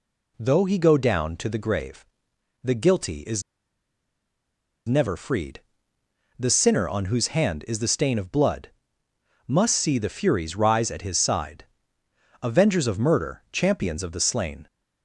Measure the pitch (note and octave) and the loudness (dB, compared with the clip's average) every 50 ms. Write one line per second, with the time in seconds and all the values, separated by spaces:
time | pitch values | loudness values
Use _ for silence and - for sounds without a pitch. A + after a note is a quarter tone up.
0 | _ _ _ _ _ _ _ - A2+ B2+ C3+ F3 G3+ F#3 G3+ F#3+ E3 E3 D3+ C#3+ | _ _ _ _ _ _ _ -6 0 2 4 4 4 2 0 4 6 6 6 6
1 | B2 A#2+ G2+ E2+ D#2 D#2+ E2 - - A2 G#2+ A2 G2 A2 G2+ D#2+ C2+ C2 - - | 4 2 2 2 0 -2 -6 -6 -6 -6 -6 -4 -2 -2 -2 -2 -2 -8 -14 -18
2 | _ _ _ _ _ _ _ _ _ _ _ _ - A#2+ B2+ A2+ G#2 F3 F#3+ - | _ _ _ _ _ _ _ _ _ _ _ _ -4 -2 -2 2 4 2 2 2
3 | - - D#2+ D2 D2 G#2 A2+ G#2 - _ _ _ _ _ _ _ _ _ _ _ | -2 -6 -8 -8 -6 -6 -6 -6 -6 _ _ _ _ _ _ _ _ _ _ _
4 | _ _ _ _ _ _ _ _ _ _ _ _ _ _ _ _ _ A#2 B2 D3 | _ _ _ _ _ _ _ _ _ _ _ _ _ _ _ _ _ 0 2 2
5 | C#3+ F#2 F2 - - - C#3 G2 D#2 C2+ - - _ _ _ _ _ _ _ _ | 2 0 -4 -6 -4 -4 -2 -2 -2 -6 -12 -18 _ _ _ _ _ _ _ _
6 | _ _ _ _ _ _ _ - A#2+ B2+ - - - A#3 A3+ C#3 F#2 C#2+ F2+ G2+ | _ _ _ _ _ _ _ -4 -2 0 0 2 2 2 2 2 0 0 -2 -4
7 | F#2+ F#2 A#2+ A#2+ - - - D#3+ D#3 G#2 D#2+ D2+ - - A#2 G#2 A#2 A2 - - | -2 0 0 -2 -2 -2 0 0 0 0 -2 -4 -6 -6 -4 -4 -2 -2 0 0
8 | D3+ C#3 B2 A2 F#2+ F2+ - C#3+ D3 A#2 D2+ C2 - - _ _ _ _ _ _ | 0 0 0 -2 -4 -2 0 2 2 2 0 -4 -12 -20 _ _ _ _ _ _
9 | _ _ _ _ _ _ _ _ _ - B2+ E3+ A3 A3+ - - - E3 C#3 A#2+ | _ _ _ _ _ _ _ _ _ -2 0 2 2 2 0 0 0 0 -2 0
10 | G#2 G2 - - - G3 C3 F#2 D#2+ D#2 E2+ G2+ G#2+ G#2+ A2 A2+ A#2 G2+ D#2 D2+ | -2 -4 -6 -2 0 2 2 2 0 -4 -2 2 2 4 4 2 0 -2 -4 -8
11 | E2 G2 F2 - - - A2+ F2 D2+ D2+ D#2 - - _ _ _ _ _ _ _ | -8 -4 -2 -2 0 0 0 -2 -2 -6 -12 -20 -20 _ _ _ _ _ _ _
12 | _ _ _ _ _ _ _ _ - A#2+ A#2 D#3 G3+ G#3+ F3+ F#3 C3+ A#2+ G2 F#2 | _ _ _ _ _ _ _ _ -6 0 4 4 4 4 4 2 0 0 0 0
13 | A#2 D#3 E3 A#2 D#2 C2+ B1+ - _ _ - - - F#3+ G3+ - - F2 D#2 E2 | 2 2 2 2 0 -4 -8 -12 _ _ -4 -2 0 0 0 0 -2 -4 -4 -4
14 | F#2 E2+ E2+ F2 - - - B2 F#2+ D#2 D2 C#2+ D2+ _ _ _ _ _ _ _ | -6 -8 -4 -2 -2 -2 -2 -2 -4 -4 -8 -12 -18 _ _ _ _ _ _ _